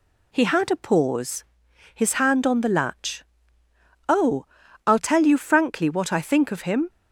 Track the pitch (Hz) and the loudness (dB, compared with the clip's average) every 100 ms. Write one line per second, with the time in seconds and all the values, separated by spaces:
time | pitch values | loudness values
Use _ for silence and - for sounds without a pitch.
0 | _ _ _ - 208 339 381 370 - 185 | _ _ _ -2 0 0 -2 -6 0 0
1 | 131 123 123 - _ _ _ _ - - | 2 -4 -8 -12 _ _ _ _ -20 -4
2 | 226 - 269 269 254 240 226 175 131 - | -4 0 2 2 2 0 0 0 -2 -6
3 | - - _ _ _ _ _ _ _ _ | -12 -12 _ _ _ _ _ _ _ _
4 | - 370 294 135 - _ _ - - 220 | -2 0 0 -2 -8 _ _ -6 0 0
5 | - 311 311 285 - 311 302 - 156 170 | 2 2 4 2 2 2 2 -2 -4 -2
6 | 180 165 - 294 277 196 180 226 349 _ | -4 -4 0 0 0 -4 -4 -2 -4 _
7 | _ | _